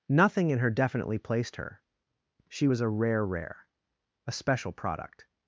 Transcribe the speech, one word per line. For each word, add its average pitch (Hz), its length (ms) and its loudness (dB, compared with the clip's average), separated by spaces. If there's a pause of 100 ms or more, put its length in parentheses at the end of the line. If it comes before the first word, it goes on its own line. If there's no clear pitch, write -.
Nothing 170 400 4
in 131 100 2
her 120 100 2
definitely 113 480 -2
placed 117 400 -4
her; - 260 -12 (680)
she - 180 0
was 127 160 2
a 117 80 2
rare 110 360 2
rare, 90 420 -6 (580)
a 120 60 -6
special 120 400 -2
product. - 560 -8 (200)